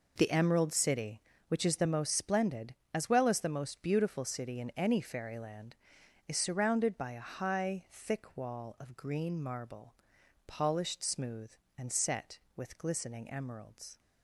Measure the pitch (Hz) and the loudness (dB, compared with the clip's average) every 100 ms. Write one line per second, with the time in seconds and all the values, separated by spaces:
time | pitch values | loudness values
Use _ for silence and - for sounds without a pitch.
0 | _ - 160 156 170 170 160 - - 127 | _ 2 4 6 4 4 2 2 2 0
1 | 107 113 _ _ _ 165 180 - 165 156 | -4 -10 _ _ _ 2 2 4 2 2
2 | 151 - - 208 220 117 113 - _ 156 | 0 -2 2 2 2 0 -8 -14 _ -4
3 | - 240 254 208 165 147 143 - 170 208 | 4 6 6 4 0 -2 -4 -4 2 4
4 | 208 - 127 - 127 123 120 - 196 233 | 4 0 -4 -4 -4 -4 -6 0 2 2
5 | - 127 113 113 110 107 113 - _ - | 0 -6 -6 -8 -8 -10 -12 -16 _ -20
6 | - _ - 151 - 175 214 226 226 190 | -20 _ -6 -2 0 2 4 4 2 0
7 | 127 120 - - 190 190 190 190 - - | -6 -6 -12 -4 0 2 0 -2 -8 -16
8 | - 220 - - 127 120 117 - 127 123 | -4 -4 -2 -8 -6 -6 -8 -12 -14 -10
9 | 139 147 165 170 139 123 120 107 113 _ | -4 -2 0 -2 -4 -6 -8 -14 -16 _
10 | _ _ _ _ - - 151 165 175 - | _ _ _ _ -18 2 2 4 0 -4
11 | - - 123 113 110 - _ - 127 - | -4 -2 -4 -6 -12 -18 _ -10 -2 0
12 | - 123 - - _ - 123 - 160 165 | 2 0 -4 -18 _ -10 -10 -4 -2 -2
13 | 120 117 113 135 131 113 107 110 - - | -4 -10 -8 -6 -6 -8 -12 -16 -16 -16
14 | _ _ | _ _